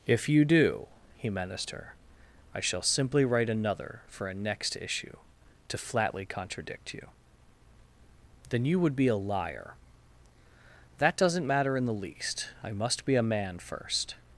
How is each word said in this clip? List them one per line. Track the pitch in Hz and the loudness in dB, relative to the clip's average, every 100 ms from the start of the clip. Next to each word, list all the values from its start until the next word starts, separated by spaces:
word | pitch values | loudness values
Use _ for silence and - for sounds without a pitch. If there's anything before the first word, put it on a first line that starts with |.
| - | 2
"If | 117 - | 0 4
you | 151 | 6
do," | 147 165 107 57 - - - | 8 6 6 2 -10 -20 -20
he | - 113 | -8 -4
menaced | 95 92 95 - | -4 -6 -6 -8
her, | - - - - - - - - | -10 -14 -20 -20 -20 -20 -20 -10
"I | - | -4
shall | - 90 | -2 0
simply | - - 131 143 | 0 2 2 4
write | 131 120 117 | 4 4 2
another | 110 107 98 65 - - | 2 0 -2 -6 -14 -18
for | - 95 | -8 -8
a | |
next | 95 104 104 - | -4 -4 -4 -4
issue | - - - - - - _ - - - | -6 -6 -6 -8 -18 -20 _ -20 -20 -10
to | - | -10
flatly | - 120 107 98 | -2 0 0 -2
contradict | 98 - 92 - 80 - - | -8 -8 -8 -10 -10 -12 -12
you." | - - - _ - - _ - - - _ - - - - - | -14 -16 -20 _ -20 -20 _ -20 -20 -20 _ -20 -20 -20 -20 -4
"Then | 117 | 0
you | 131 185 | 2 2
would | 170 | 2
be | 135 131 | 4 2
a | |
liar." | 107 98 98 85 60 - - - - - - - _ - - - - - - | 2 0 -2 -4 -8 -14 -18 -20 -20 -20 -20 -20 _ -20 -20 -20 -20 -20 2
"That | 147 - | 2 4
doesn't | 180 175 135 | 2 2 0
matter | 139 135 131 | 2 2 0
in | |
the | 123 | 0
least. | 107 95 - - - - - | -2 -6 -8 -8 -8 -10 -10
I | - | -8
must | 101 117 - | -4 -2 -2
be | - | 2
a | 131 | 2
man | 113 107 95 87 | 4 0 -2 -8
first. | - - - - - - - | -12 -12 -6 -6 -6 -12 -20